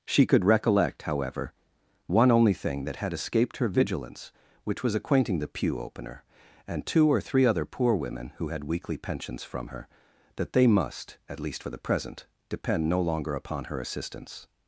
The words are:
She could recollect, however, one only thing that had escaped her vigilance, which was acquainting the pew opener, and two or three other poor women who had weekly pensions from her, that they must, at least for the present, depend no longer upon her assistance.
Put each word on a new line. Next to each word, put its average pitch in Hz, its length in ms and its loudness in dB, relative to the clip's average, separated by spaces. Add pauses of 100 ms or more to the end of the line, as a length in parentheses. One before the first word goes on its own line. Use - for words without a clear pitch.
She - 200 4
could 107 200 4
recollect, 101 580 4
however, 69 500 -4 (540)
one 117 240 4
only 117 220 6
thing 69 320 -4
that 71 120 -4
had 92 160 -4
escaped - 440 -2
her 120 120 0
vigilance, 92 600 -4 (320)
which - 200 -4
was 110 120 0
acquainting 110 440 2
the 73 80 -2
pew 73 320 -2
opener, 58 440 -10 (440)
and 98 180 -4
two 156 220 4
or 127 140 4
three 131 240 2
other 90 200 2
poor 120 300 0
women 64 420 -6
who 78 120 -4
had 76 140 -4
weekly 80 340 -2
pensions 69 460 -8
from 60 260 -8
her, 60 180 -10 (480)
that - 180 -4
they 127 140 6
must, 92 500 0 (120)
at 73 100 -8
least 76 240 -6
for 67 100 -8
the 60 80 -10
present, - 480 -4 (220)
depend 82 400 0
no 90 120 2
longer 80 340 -2
upon 69 300 -6
her 71 140 -6
assistance. - 680 -10 (200)